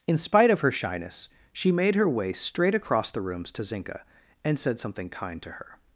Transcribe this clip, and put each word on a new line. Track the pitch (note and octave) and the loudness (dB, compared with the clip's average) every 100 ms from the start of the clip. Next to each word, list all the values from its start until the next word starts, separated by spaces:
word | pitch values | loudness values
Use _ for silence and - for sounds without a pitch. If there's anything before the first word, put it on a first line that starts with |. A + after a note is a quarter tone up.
| - | 2
In | D#3+ | 0
spite | - G#3 A#3 | 4 6 6
of | G3+ | 6
her | C#3 | 2
shyness | - G2+ F2+ F2 - - _ _ | 0 -4 -4 -6 -8 -8 _ _
she | - F#3 | 0 2
made | F3 F#3+ | 4 2
her | G3+ G3 | 2 2
way | A#2 F#2+ | 0 -2
straight | - - - F3+ | -2 -4 2 2
across | G#3 - A#2 - | 2 0 0 0
the | - | -6
rooms | F#2 F2 F2 | -6 -6 -8
to | - | -6
Zinka | G#2 G#2 F2+ - _ _ _ _ | -6 -6 -8 -14 _ _ _ _
and | D3+ D3+ | -2 0
said | C3+ A#2 | 0 -2
something | A2 G2+ F2+ | -4 -6 -10
kind | - F#2+ E2 | -8 -10 -10
to | F#2 | -12
her. | - - - _ | -14 -16 -18 _